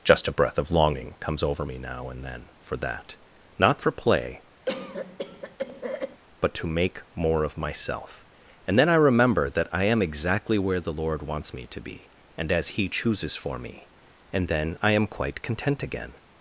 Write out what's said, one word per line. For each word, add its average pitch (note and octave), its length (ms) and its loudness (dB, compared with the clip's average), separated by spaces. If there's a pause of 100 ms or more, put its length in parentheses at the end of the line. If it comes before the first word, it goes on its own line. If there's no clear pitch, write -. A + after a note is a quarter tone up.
Just - 240 6
a - 40 0
breath C#2+ 260 0
of D2+ 140 -2
longing D2+ 480 2
comes D2+ 240 -2
over D2 220 -2
me C2 140 -8
now B1+ 320 -10
and B1+ 140 -12
then A#1+ 220 -12 (180)
for C#2+ 140 -6
that; B1 400 -8 (400)
not A#2 220 6
for D#3+ 100 2
play, C2+ 520 0 (2000)
but - 140 0
to - 120 -4
make E2+ 340 0 (140)
more D#2+ 300 2
of - 120 -6
myself; - 680 -8 (420)
and F#3+ 100 4
then D#3+ 120 6
I E3 60 6
remember A#2+ 540 6
that E2 220 -2
I F#2 140 0
am A2 160 4
exactly F2 560 0
where F#2 240 0
the E2 100 -4
Lord D#2 300 -2
wants D2+ 320 -6
me B1+ 140 -10
to - 120 -10
be, - 300 -14 (260)
and D#2+ 160 -2
as E2+ 240 2
he F#2+ 140 0
chooses - 480 0
for C2+ 200 -4
me, A#1+ 300 -12 (460)
and F#2 160 0
then D#2 320 0
I G#2+ 100 4
am G#2+ 160 4
quite - 340 -6
content C#3 400 -2
again." - 340 -8 (240)